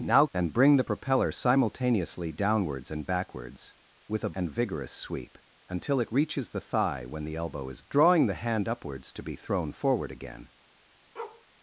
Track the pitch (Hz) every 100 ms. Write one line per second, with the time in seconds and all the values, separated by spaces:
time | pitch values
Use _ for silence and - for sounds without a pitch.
0 | 82 127 151 90 87 107 143 139 120 101
1 | - 135 87 - 127 139 117 - 127 113
2 | 85 - 85 73 98 110 85 67 64 78
3 | 76 90 90 65 60 67 - - _ _
4 | - 107 101 87 87 71 117 80 67 -
5 | - 78 62 - _ _ - 90 - 139
6 | 113 123 156 - 117 101 - 117 95 69
7 | 62 78 76 78 82 73 67 64 - 139
8 | 170 175 120 82 117 110 98 117 76 67
9 | - - 73 71 - 95 80 - 139 117
10 | 71 64 65 57 58 _ _ _ _ _
11 | _ - 427 - _ _